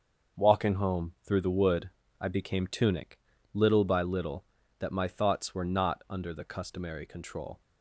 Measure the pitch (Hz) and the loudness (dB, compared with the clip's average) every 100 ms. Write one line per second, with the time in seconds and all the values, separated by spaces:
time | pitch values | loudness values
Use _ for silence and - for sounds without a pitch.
0 | _ _ _ - 101 104 104 95 98 90 | _ _ _ 2 4 6 4 2 0 0
1 | 85 _ - 101 92 92 95 85 90 _ | -4 _ 0 0 2 4 4 2 -4 _
2 | _ _ 95 95 - 95 92 - 113 85 | _ _ -4 -4 -2 -4 -4 0 2 0
3 | - - _ _ _ 101 107 107 95 90 | -6 -20 _ _ _ 0 4 4 4 0
4 | 90 92 80 73 _ _ _ _ 85 92 | 0 -4 -4 -8 _ _ _ _ -6 -4
5 | 92 - 104 92 - 98 90 95 92 - | -4 0 0 0 -4 -6 -2 0 0 -2
6 | - 95 87 78 - - 90 - 87 78 | -8 -8 -8 -10 -10 -10 -10 -10 -10 -10
7 | 73 87 - 82 - - _ _ | -12 -14 -12 -10 -10 -14 _ _